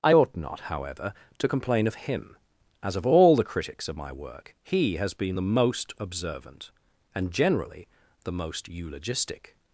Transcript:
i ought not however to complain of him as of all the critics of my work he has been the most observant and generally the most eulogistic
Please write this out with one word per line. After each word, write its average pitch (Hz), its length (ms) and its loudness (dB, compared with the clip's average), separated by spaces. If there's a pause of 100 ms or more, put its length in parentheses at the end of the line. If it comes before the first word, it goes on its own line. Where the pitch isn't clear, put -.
i 160 120 6
ought 156 240 6
not 78 240 -8
however 71 520 -6 (260)
to 135 100 0
complain 120 380 2
of 110 80 -2
him - 420 -8 (460)
as 98 120 -4
of 95 100 -4
all 170 300 8
the 117 80 4
critics - 460 -6
of 78 80 -8
my 73 160 -10
work 67 420 -14 (100)
he 139 340 0
has 95 160 -2
been 95 240 -2
the 92 60 -2
most 120 580 0
observant 82 720 -10 (440)
and 92 160 -2
generally 120 560 -2 (380)
the 90 80 -6
most 85 340 -8
eulogistic 85 880 -8 (180)